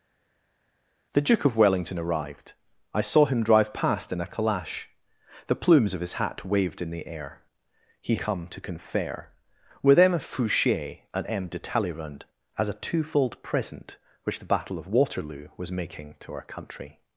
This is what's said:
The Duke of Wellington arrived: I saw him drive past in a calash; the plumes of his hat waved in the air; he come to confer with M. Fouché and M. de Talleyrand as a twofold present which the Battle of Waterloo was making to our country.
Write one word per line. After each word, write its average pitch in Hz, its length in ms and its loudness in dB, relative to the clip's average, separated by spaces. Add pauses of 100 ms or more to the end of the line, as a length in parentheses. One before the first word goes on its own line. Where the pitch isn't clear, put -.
(1120)
The 151 80 6
Duke 226 220 2
of 113 120 2
Wellington 92 420 4
arrived: 78 560 -4 (400)
I 107 80 2
saw 151 240 6
him 123 160 -2
drive 107 320 4
past 120 380 -2
in 87 80 -4
a 87 80 -4
calash; 104 600 -4 (600)
the 135 80 2
plumes 127 360 6
of 87 80 -4
his 87 120 -2 (100)
hat - 220 -4
waved 95 380 0
in 82 100 -4
the 85 160 -6
air; 76 340 -10 (580)
he 117 160 0
come 90 320 -4
to - 120 -10
confer - 720 -6 (520)
with 139 180 8
M. 185 140 6
Fouché 104 880 -2 (120)
and 95 140 -2
M. 98 180 -4
de 90 140 -8
Talleyrand 80 640 -4 (320)
as 104 100 0
a 101 120 -6
twofold 147 640 -2
present - 540 -4 (260)
which - 160 -4
the 90 100 -12
Battle 92 300 -2
of 80 80 -10
Waterloo 78 680 -2
was 87 160 -8
making 85 500 -8
to 78 120 -12
our 71 120 -8
country. - 580 -14 (140)